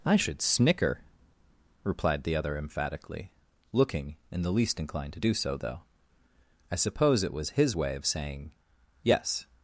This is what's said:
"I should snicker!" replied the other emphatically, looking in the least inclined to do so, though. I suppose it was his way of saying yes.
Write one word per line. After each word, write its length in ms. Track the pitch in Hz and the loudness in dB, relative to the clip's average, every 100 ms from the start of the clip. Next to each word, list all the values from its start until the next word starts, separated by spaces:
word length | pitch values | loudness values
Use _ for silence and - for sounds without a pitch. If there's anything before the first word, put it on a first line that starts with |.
"I 100 | - | 4
should 260 | 202 - 76 | 4 2 -2
snicker!" 600 | - - 127 180 78 - - _ _ _ _ _ _ _ | -2 4 4 4 0 -2 -10 _ _ _ _ _ _ _
replied 400 | 101 87 85 73 | -4 0 0 0
the 120 | 76 | 0
other 220 | 78 73 73 | 0 0 -4
emphatically, 760 | 76 - 73 78 - 50 - _ _ _ _ | -4 -4 -4 -6 -10 -12 -12 _ _ _ _
looking 460 | 113 131 82 71 76 _ | 2 2 0 -6 -14 _
in 100 | 90 | -4
the 100 | 87 | 0
least 280 | 101 113 - | 2 0 -2
inclined 340 | 78 80 71 | -4 -6 -8
to 60 | - | -2
do 160 | 113 | 0
so, 240 | 107 - 69 | 0 -2 -4
though. 240 | 58 64 _ _ _ _ _ _ _ _ _ | -6 -8 _ _ _ _ _ _ _ _ _
I 40 | |
suppose 480 | - 104 - 151 120 | -2 -2 2 4 4
it 100 | 90 | 0
was 180 | 73 76 | -4 -4
his 240 | - 147 | 2 2
way 220 | 90 69 | 2 -2
of 100 | 69 | -2
saying 460 | - 78 73 71 73 _ _ _ _ _ | -4 -4 -6 -8 -12 _ _ _ _ _
yes. 440 | 117 - - - - _ | 2 2 2 -8 -10 _